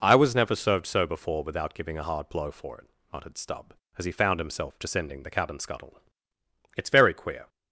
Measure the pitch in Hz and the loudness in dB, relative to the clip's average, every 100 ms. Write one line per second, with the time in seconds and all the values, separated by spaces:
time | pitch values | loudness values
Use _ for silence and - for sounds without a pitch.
0 | 98 127 143 120 113 107 - 95 - 101 | 8 6 6 4 2 2 2 0 2 0
1 | 85 80 - 78 76 78 78 - 82 78 | 0 -2 -4 -4 -4 -4 -6 -8 -8 -6
2 | 80 78 73 85 73 - 67 58 62 _ | -4 -6 -6 -6 -6 -8 -14 -14 _ _
3 | _ 73 78 - - - - _ _ - | _ -14 -12 -14 -10 -10 -12 _ _ -8
4 | 87 - 101 87 78 - 76 _ - 95 | -8 0 2 2 -4 -6 -8 _ -6 -4
5 | 76 69 - - 107 71 - 65 65 _ | -4 -10 -6 -4 -4 -6 -10 -12 -12 _
6 | _ _ _ _ _ _ _ - - 139 | _ _ _ _ _ _ _ -10 4 6
7 | 113 80 - 65 - _ _ | 6 4 -10 -10 -16 _ _